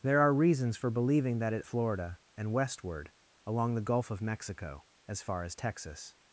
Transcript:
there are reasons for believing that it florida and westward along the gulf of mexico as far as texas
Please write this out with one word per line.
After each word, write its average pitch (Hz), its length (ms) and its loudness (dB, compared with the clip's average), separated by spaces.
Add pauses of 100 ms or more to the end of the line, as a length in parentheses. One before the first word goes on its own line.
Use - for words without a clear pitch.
there 139 160 4
are 147 140 6
reasons 135 440 4
for 127 120 0
believing 123 500 2
that 113 140 0
it 110 100 -2
florida 98 560 -2 (180)
and 107 160 -4
westward 92 600 -4 (340)
along 117 300 0
the 113 60 0
gulf 120 280 0
of 101 120 -4
mexico 92 640 -6 (200)
as 104 160 -8
far 90 220 -4
as 85 100 -8
texas - 640 -8 (160)